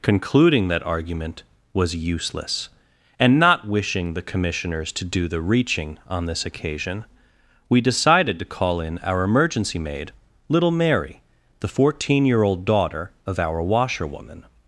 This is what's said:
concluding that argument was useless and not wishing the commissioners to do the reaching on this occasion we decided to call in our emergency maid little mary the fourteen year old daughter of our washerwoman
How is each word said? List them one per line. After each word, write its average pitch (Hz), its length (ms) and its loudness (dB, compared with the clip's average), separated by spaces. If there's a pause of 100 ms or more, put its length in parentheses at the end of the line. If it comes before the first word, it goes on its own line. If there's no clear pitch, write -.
concluding 127 640 4
that 85 180 0
argument 82 580 -6 (300)
was 87 220 0
useless 82 720 -4 (500)
and 127 200 6
not 131 280 4
wishing 98 460 -2
the 85 100 -6
commissioners 85 680 -4
to - 120 -6
do 87 220 -2
the 82 140 -4
reaching 87 680 -2
on 87 180 -4
this 82 180 -4
occasion 87 640 -8 (640)
we 123 120 6
decided 131 580 2
to - 60 -8
call 87 360 -2
in 80 180 -6
our 92 240 0
emergency 110 540 0
maid 73 340 -8 (380)
little 170 220 2
mary 160 500 0 (380)
the - 80 -4
fourteen 139 600 2
year 120 180 4
old 95 200 0
daughter 90 480 0 (160)
of 92 120 -2
our 82 220 -2
washerwoman 87 840 -2 (220)